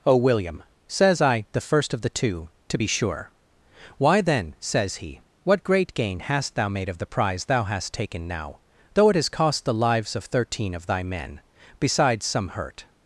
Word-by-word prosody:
"O 135 -2 +7
William," 105 -10 +1 0.2
says 190 -4 +4
I, 120 -7 +4
"the - - -2
first 150 -1 +1
of 135 - -3
the 120 - -1
two, 85 -12 -3 0.2
to - - -1
be - - 0
sure." - - -2 0.6
"Why, 150 +9 +5
then," 130 - 0
says - - -1
he, - - -13 0.2
"what 195 0 +4
great 190 -2 +2
gain 100 -9 -3
hast 140 -1 -2
thou 115 -4 0
made 100 -1 -5
of 90 -3 -7
the - - -6
prize 90 -3 -1
thou 125 -4 +2
hast 95 -3 -4
taken 85 -1 -7
now, 80 -5 -9 0.3
though 210 +1 +8
it 210 - +4
has 160 -5 +3
cost 155 -3 +1
the 130 - 0
lives 115 0 +1
of 95 - -6
thirteen 115 -6 -2
of 85 0 -11
thy 95 -1 -1
men, 90 -6 -8 0.4
besides - - +2
some - - -1
hurt? - - -10
115 Hz, 200 wpm, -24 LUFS, 95-145 Hz, 0.6 s, though